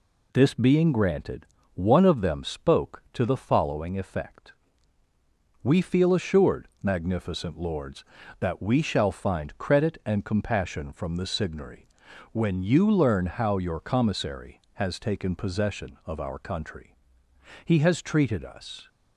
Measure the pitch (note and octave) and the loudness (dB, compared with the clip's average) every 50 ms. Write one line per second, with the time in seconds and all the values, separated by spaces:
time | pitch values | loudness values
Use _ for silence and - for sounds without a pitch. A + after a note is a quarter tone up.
0 | _ _ _ _ _ _ _ B2+ C3 C3+ - - A2+ B2+ C#3+ D#3 E3 E3 C#3 A2 | _ _ _ _ _ _ _ 4 4 4 4 2 4 4 4 6 4 2 4 2
1 | G#2 F2+ D2+ - - - C2 C2+ - _ _ _ _ _ _ - F2+ G#2 B2 E3 | 2 0 0 -4 -8 -10 -12 -12 -14 _ _ _ _ _ _ -4 2 4 6 8
2 | F#3+ F#3+ E3 A#2+ F#2 E2+ D#2 C#2+ C2 - - - _ E3+ D#3+ A2 C#2+ - - - | 8 6 4 4 0 -2 -2 -2 -8 -12 -14 -2 _ 2 2 2 2 -4 -12 -20
3 | _ _ _ - B2 G#2+ C3 - - - C3+ G#2 E2 C#2+ D2 D2 D#2+ F2 F#2 G2 | _ _ _ -2 0 0 0 -4 -2 0 2 2 2 0 -4 -6 -6 -6 -6 -8
4 | F#2 - - G2 - - _ - _ - _ _ _ _ _ _ _ _ _ _ | -8 -6 -6 -8 -8 -8 _ -20 _ -20 _ _ _ _ _ _ _ _ _ _
5 | _ _ _ _ _ _ _ _ _ _ _ _ - A#2 D#3 F#3 F3 - - F3+ | _ _ _ _ _ _ _ _ _ _ _ _ 0 2 2 2 2 2 2 2
6 | F3+ F3+ F#3 E3+ - - - G3 F#3+ C3 D2+ B1+ - _ _ _ - G2+ F#2+ F2 | 4 4 2 0 0 2 4 4 4 4 2 0 -8 _ _ _ -2 -2 -2 -2
7 | E2 F2+ F#2 F2 - - E2 - - F2 D#2+ - F2 E2+ D#2+ D2 C#2 C#2 C#2 - | -2 -2 -4 -4 -4 -8 -8 -8 -8 -10 -8 -6 -6 -6 -6 -6 -8 -10 -14 -18
8 | - _ - - - - - _ - F#2 E2+ - F#2 G2 A#2 D3+ D#3+ - - C#3 | -20 _ -20 -20 -20 -20 -10 _ -4 -4 -4 -4 -2 2 2 2 2 0 0 2
9 | G#2+ G2 - - - G#2 F2+ D#2+ D2+ D2 - _ - - C#3+ C#3+ D3+ E3 - - | 2 2 0 -2 -4 -2 -2 -2 -6 -8 -12 _ 0 2 2 2 2 0 -4 -6
10 | _ - G#2+ G2+ - - A2 G#2 - - A#2 G2+ F2+ - - F2 D2 C#2 - - | _ -2 -2 -2 -2 0 -2 -2 0 0 -2 -2 -2 -4 -8 -10 -10 -10 -10 -8
11 | - E2 E2 F2 F#2 - - - G#2+ F2+ D#2 D2+ C#2 - - - _ _ _ _ | -6 -4 -4 -4 -4 -4 -4 -4 -4 -4 -4 -10 -12 -14 -16 -20 _ _ _ _
12 | _ - - - - _ _ A2 A2+ G#2 F2+ F#2 F#2 G2 B2 D#3+ G3+ G#3+ A3 F#3 | _ -20 -20 -20 -20 _ _ -2 -2 0 -2 -2 0 4 4 4 4 4 4 4
13 | D3+ B2 G#2+ F#2 F2+ F2+ - - A#2+ G#2 G2+ F#2+ F2+ F2 E2 D2+ _ - - B2+ | 4 4 2 2 0 -2 -4 -4 -2 -2 -2 -2 -2 -4 -6 -6 _ -2 0 0
14 | A#2+ A2 F#2 - - D#2+ C#2 C2 B1 B1+ - _ _ _ _ - G#2 F#2 E2+ - | 2 0 0 -2 -6 -8 -10 -10 -14 -18 -20 _ _ _ _ -6 -6 -6 -6 -6
15 | - A2+ G2+ - - F#2 F2+ - - F#2+ F2 G#2 G#2 G#2 - - - B1 - _ | -4 -6 -4 -4 -4 -4 -4 -4 -6 -6 -4 -2 -2 -4 -4 -8 -14 -14 -16 _
16 | _ - D#2+ D2+ C#2+ C2+ C2+ C#2+ - - F#2 E2 D#2 - - B1+ - _ _ _ | _ -10 -8 -8 -8 -8 -10 -12 -8 -8 -8 -8 -8 -10 -14 -18 -20 _ _ _
17 | _ _ _ _ _ _ _ _ _ - - - - - E3+ D#3 C#3 F3+ F3 - | _ _ _ _ _ _ _ _ _ -20 -20 -20 0 2 2 4 4 2 0 0
18 | - - - D#3 C#3+ A#2 A2 E2+ C#2 - - - - - - - - - _ _ | -6 -2 0 0 2 2 -2 -6 -6 -12 -16 -18 -18 -18 -18 -18 -20 -20 _ _
19 | _ _ _ | _ _ _